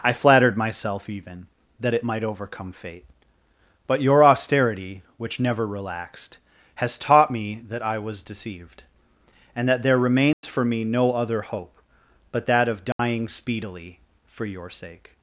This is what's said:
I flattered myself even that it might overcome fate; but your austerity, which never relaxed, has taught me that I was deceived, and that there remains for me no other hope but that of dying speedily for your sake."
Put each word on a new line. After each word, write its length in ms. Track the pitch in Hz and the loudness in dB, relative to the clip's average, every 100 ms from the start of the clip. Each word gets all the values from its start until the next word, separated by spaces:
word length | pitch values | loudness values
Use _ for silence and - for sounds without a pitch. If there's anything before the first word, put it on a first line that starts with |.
I 100 | 123 | 0
flattered 440 | 120 143 135 123 104 | 4 6 8 6 2
myself 520 | 113 - 107 101 - | -4 -4 -6 -6 -8
even 360 | 101 90 90 90 _ _ _ | -12 -12 -18 -18 _ _ _
that 140 | 120 | -2
it 100 | 117 | -2
might 200 | 120 113 | -2 -4
overcome 480 | 110 101 101 - 95 | -4 -6 -12 -12 -14
fate; 340 | - 90 85 - _ _ _ _ _ _ _ | -12 -16 -16 -20 _ _ _ _ _ _ _
but 160 | - 131 | -2 0
your 220 | 135 143 | 4 8
austerity, 800 | 147 - - 143 123 98 92 92 _ _ | 8 6 2 2 2 0 -10 -16 _ _
which 200 | 113 - | -10 -2
never 280 | 123 113 110 | -2 0 -4
relaxed, 720 | 101 98 87 87 - - - _ _ _ | -6 -8 -10 -12 -14 -18 -18 _ _ _
has 220 | - 123 - | -6 -6 -4
taught 320 | - 147 151 | 4 6 6
me 320 | 117 104 110 113 | 0 -6 -10 -10
that 160 | 117 | -8
I 160 | 110 110 | -6 -6
was 220 | 107 101 | -8 -10
deceived, 600 | - 104 113 90 85 - _ _ _ _ _ _ _ 123 | -12 -12 -10 -12 -16 -20 _ _ _ _ _ _ _ -4
and 100 | 123 | 0
that 160 | 127 | 2
there 140 | 131 127 | 4 4
remains 500 | 123 127 143 151 - | 4 4 4 0 -4
for 160 | - | -2
me 220 | 120 113 | -2 -2
no 260 | 110 123 123 | -2 2 2
other 300 | 120 117 113 | 0 -2 -4
hope 400 | - 104 87 _ _ _ _ _ _ | -4 -10 -10 _ _ _ _ _ _
but 160 | 120 120 | -6 2
that 220 | 120 120 | 2 2
of 160 | 104 | -2
dying 420 | 95 - 120 117 113 | -4 -2 -2 -2 -6
speedily 720 | - - 113 101 90 85 - _ _ | -8 -6 -6 -8 -14 -18 -20 _ _
for 200 | _ - | _ -10
your 240 | 107 95 90 | -10 -10 -12
sake." 420 | - 85 85 - _ | -14 -14 -20 -20 _